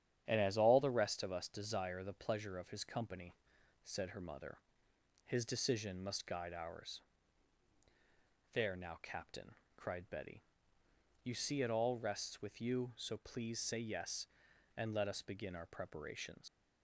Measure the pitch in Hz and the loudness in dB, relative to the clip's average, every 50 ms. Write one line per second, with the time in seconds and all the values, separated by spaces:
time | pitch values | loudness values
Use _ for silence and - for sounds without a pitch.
0 | _ _ _ _ _ - 113 110 101 98 101 110 107 113 123 139 143 139 123 120 | _ _ _ _ _ 4 6 6 6 6 6 8 10 12 10 10 10 6 4 4
1 | 104 - - - - 95 92 90 - - - 104 101 104 110 98 92 92 90 92 | 4 2 2 -2 -2 -2 -2 -4 -4 -4 -6 -6 -4 -2 0 0 0 0 -2 -4
2 | 92 98 95 _ - - 110 107 107 101 92 90 90 - 110 104 - - - 120 | -4 -6 -8 _ 0 0 0 0 0 -4 -6 -6 -6 -6 -6 -6 -6 -4 -2 -2
3 | 113 - 92 92 87 87 - _ _ _ - - - - _ _ _ - - - | -2 -2 -6 -10 -10 -12 -16 _ _ _ -20 -20 -20 -20 _ _ _ -4 -2 -2
4 | 95 92 - 104 90 85 73 69 - 71 - - _ _ _ _ _ _ _ _ | -2 -2 -4 -6 -6 -6 -8 -6 -8 -10 -10 -12 _ _ _ _ _ _ _ _
5 | _ _ _ - _ - - 123 113 - 123 117 - - 123 107 104 101 92 90 | _ _ _ -20 _ -2 0 0 0 0 -2 0 2 2 2 2 0 -4 -4 -4
6 | 95 101 - - - - 92 87 87 87 87 85 82 85 85 82 - - - - | -4 -4 -4 -4 -4 -4 -4 -4 -4 -4 -4 -6 -6 -6 -6 -8 -10 -10 -12 -12
7 | - _ _ _ _ _ _ _ _ _ _ _ _ _ _ _ _ - _ _ | -14 _ _ _ _ _ _ _ _ _ _ _ _ _ _ _ _ -20 _ _
8 | _ _ _ _ _ _ _ _ _ _ - 123 113 101 92 90 90 85 82 - | _ _ _ _ _ _ _ _ _ _ 0 0 0 0 0 -4 -6 -8 -8 -10
9 | - - - 90 82 - - - 50 - - - _ _ _ - - 110 90 90 | -10 -8 -8 -8 -8 -8 -12 -12 -12 -12 -18 -20 _ _ _ -8 -6 -6 -4 -6
10 | 92 - - 73 - 50 50 - _ _ _ _ _ _ _ _ _ _ _ _ | -6 -6 -6 -6 -6 -8 -12 -16 _ _ _ _ _ _ _ _ _ _ _ _
11 | _ _ _ _ _ 127 123 - - - 147 139 127 117 113 110 117 123 123 117 | _ _ _ _ _ -4 -2 -2 0 0 2 2 2 4 4 4 4 4 2 2
12 | 117 104 101 - - - - - - 104 - - 113 120 127 127 123 123 117 - | 0 -2 0 0 -4 -6 -6 -6 -8 -8 -6 -2 0 2 2 2 2 -2 -4 -8
13 | - - 113 104 _ - - 127 117 113 117 110 - - 120 113 117 110 98 82 | -4 -4 -4 -6 _ -8 -4 -4 -2 -2 -2 0 0 0 0 0 0 -2 -2 -2
14 | - - - - - _ - - - - - - _ _ _ - 113 110 107 107 | -2 -2 -4 -4 -4 _ -12 -20 -20 -20 -20 -20 _ _ _ -2 -2 2 4 4
15 | 101 101 98 - - - 101 101 110 95 90 85 85 - - - 92 - - 78 | 4 4 2 -2 -4 -4 -6 -4 -4 -4 -4 -6 -8 -8 -6 -6 -6 -6 -4 -8
16 | 73 76 - - - - - - - - _ _ _ _ _ _ | -6 -6 -6 -6 -6 -8 -8 -14 -16 -18 _ _ _ _ _ _